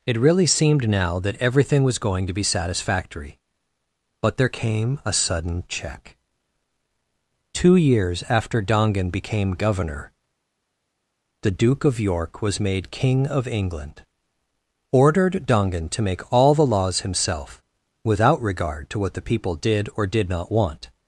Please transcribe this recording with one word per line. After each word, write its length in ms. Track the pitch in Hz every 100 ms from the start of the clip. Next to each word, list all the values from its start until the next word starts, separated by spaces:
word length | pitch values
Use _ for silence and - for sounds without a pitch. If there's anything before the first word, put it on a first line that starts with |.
| -
It 120 | 113
really 280 | 135 180 175
seemed 420 | - 156 147 113
now 300 | 101 87 90
that 180 | 98 -
everything 440 | 123 135 135 143
was 160 | 135 120
going 260 | 107 92
to 80 | 92
be 80 | 95
satisfactory. 960 | 98 92 87 92 - 92 - 82 73 - _ _ _ _ _ _ _ _
But 180 | 110 -
there 120 | 127
came 520 | - 113 110 117 139
a 80 | 107
sudden 540 | - - 85 85 87 -
check. 480 | - - - - _ _ _ _ _ _ _ _ _ _ _ _ _ _
Two 220 | - 175 185
years 480 | 147 117 90 87 -
after 320 | 117 - 120
Dongan 500 | 98 107 110 98 92
became 440 | 95 - 107 98 90
Governor, 580 | 104 95 82 69 - _ _ _ _ _ _ _ _ _ _ _ _ _
the 80 | -
Duke 340 | 92 117 139
of 160 | 156 117
York 400 | 101 85 80 -
was 180 | 104 95
made 320 | 101 95 -
King 360 | - 131 131 135
of 200 | 143 123
England. 560 | 113 95 82 76 - _ _ _ _ _ _ _ _ _
ordered 540 | 131 143 156 185 185
Dongan 460 | 131 113 98 87 82
to 100 | -
make 320 | 101 90 -
all 220 | 123 135
the 100 | 151
laws 360 | 143 101 92 92
himself, 600 | 101 87 - 80 73 - _ _ _ _
without 360 | 113 104 117 156
regard 480 | 110 92 85 73 76
to 100 | 107
what 140 | 98
the 80 | -
people 340 | - 113 95
did 320 | 82 113 107 101
or 120 | - 101
did 240 | 113 92
not 200 | 87 -
want. 380 | 107 92 80 - _